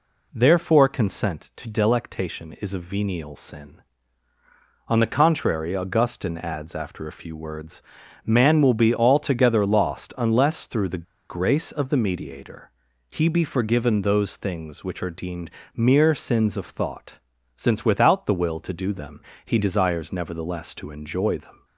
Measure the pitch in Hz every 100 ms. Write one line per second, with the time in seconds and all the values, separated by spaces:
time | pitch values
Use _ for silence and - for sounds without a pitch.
0 | _ _ _ 113 127 170 - 156 135 -
1 | 104 - 101 80 - - 113 107 107 120
2 | - - 92 - 80 - 95 92 87 101
3 | 101 87 73 73 - 76 73 76 _ _
4 | _ _ _ _ _ _ _ _ - 113
5 | 113 - 160 156 107 80 80 95 92 113
6 | 120 - 92 82 85 78 78 80 76 -
7 | 78 - 80 80 78 78 78 - _ -
8 | - - - 113 135 160 139 113 113 113
9 | 117 143 - 120 123 113 101 104 80 -
10 | - - 117 113 143 160 - 113 95 87
11 | 85 _ _ 87 95 147 - - 135 139
12 | 104 90 71 69 - - - _ _ _
13 | _ - 160 165 160 135 107 120 117 104
14 | 98 104 101 - 101 85 80 73 92 -
15 | 92 82 90 87 87 - - - 117 139
16 | 156 147 - 117 107 98 - - 87 67
17 | - - _ _ _ - 120 110 120 101
18 | 123 190 - 92 85 82 - 85 95 92
19 | 71 - - - - 117 98 101 92 85
20 | 78 92 85 82 80 85 - - 87 73
21 | 76 90 104 80 - - _